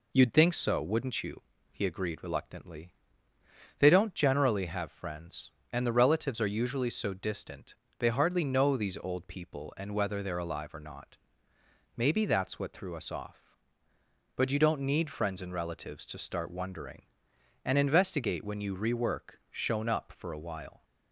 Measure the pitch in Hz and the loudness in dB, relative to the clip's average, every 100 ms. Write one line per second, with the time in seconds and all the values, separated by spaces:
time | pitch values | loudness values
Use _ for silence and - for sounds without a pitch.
0 | _ 131 123 - 170 - - 82 80 110 | _ 6 6 8 6 6 4 2 0 -2
1 | 127 - 80 73 _ _ _ - 98 87 | -2 -6 -6 -10 _ _ _ -4 -2 0
2 | 90 80 82 80 - 87 - 78 87 _ | -4 -4 -4 -4 -4 -16 -12 -14 -14 _
3 | _ _ _ _ _ - - _ 143 180 | _ _ _ _ _ -20 -20 _ 8 8
4 | 220 - 139 139 135 104 90 92 80 - | 2 0 2 4 2 2 -2 -4 -6 -8
5 | 85 76 85 - - _ _ 120 123 117 | -10 -10 -10 -10 -10 _ _ -2 2 4
6 | 131 156 - 117 104 107 123 131 123 - | 6 4 0 0 0 2 0 0 -2 0
7 | 104 95 107 107 - 73 - - _ _ | -2 -2 -4 -4 -6 -8 -14 -18 _ _
8 | 120 117 170 180 143 131 143 131 101 87 | 0 2 2 2 2 4 4 2 0 -2
9 | 90 90 - - 87 73 76 - 101 104 | -4 -4 -6 -12 -8 -8 -10 -8 -4 -2
10 | 101 101 98 87 85 76 76 80 76 69 | 0 -2 -2 -2 -2 -4 -6 -10 -12 -14
11 | - - _ _ _ _ _ _ _ - | -16 -20 _ _ _ _ _ _ _ 0
12 | 127 180 196 104 92 - 95 - 95 82 | 0 2 2 2 0 -6 -6 -6 -8 -6
13 | - 76 65 - _ _ _ _ _ _ | -4 -4 -8 -16 _ _ _ _ _ _
14 | _ _ _ - 131 139 151 147 135 147 | _ _ _ -2 0 4 4 2 0 0
15 | 156 - 104 92 90 90 85 82 80 76 | -2 -2 -2 -2 -6 -4 -4 -6 -8 -10
16 | - - - 87 82 87 92 85 69 - | -10 -8 -4 -4 -4 -6 -6 -6 -10 -12
17 | _ _ _ _ _ _ - 139 143 156 | _ _ _ _ _ _ 0 2 4 4
18 | 190 143 113 87 101 104 101 92 110 120 | 4 0 -2 -2 -4 -4 -4 -2 0 0
19 | 117 73 - - _ - - 110 113 98 | 0 -2 -8 -20 _ -8 -2 -2 0 -2
20 | - - 92 78 82 80 73 - _ _ | -4 -10 -8 -6 -6 -8 -10 -16 _ _
21 | _ | _